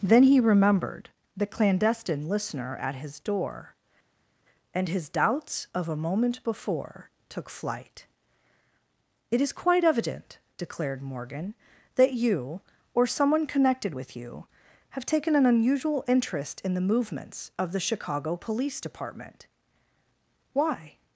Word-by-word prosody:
Then 230 +6 +9
he 265 0 +9
remembered 205 -4 +4 0.3
the 205 - +1
clandestine 205 -5 +1
listener 155 -10 -3
at 135 - -4
his 140 +1 -10
door, 200 +4 -4 1.0
and 185 0 -1
his 170 -3 -3
doubts 280 - 0
of 180 -2 -2
a 160 - -3
moment 215 +11 -1
before 225 -2 -5 0.2
took - - -10
flight. - - -8 1.3
"It 240 +3 +3
is 280 - +1
quite 355 0 +3
evident," 310 -9 0 0.2
declared 145 -6 -5
Morgan, 135 - -8 0.4
"that 260 +1 +6
you, 195 - -1 0.3
or 245 0 +4
someone 300 +4 +2
connected 260 - +2
with 130 -2 -10
you, 120 0 -12 0.4
have 265 -2 -8
taken 310 0 +2
an 275 -3 +6
unusual 260 +4 +3
interest 245 - 0
in 190 -1 -2
the 180 - -1
movements 220 +4 -2
of 180 -2 -3
the 195 - -1
Chicago 160 -6 -2
Police 250 - -3
Department. - - -11 1.1
Why?" 275 - -1
210 Hz, 130 wpm, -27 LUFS, 165-255 Hz, 1.3 s, Then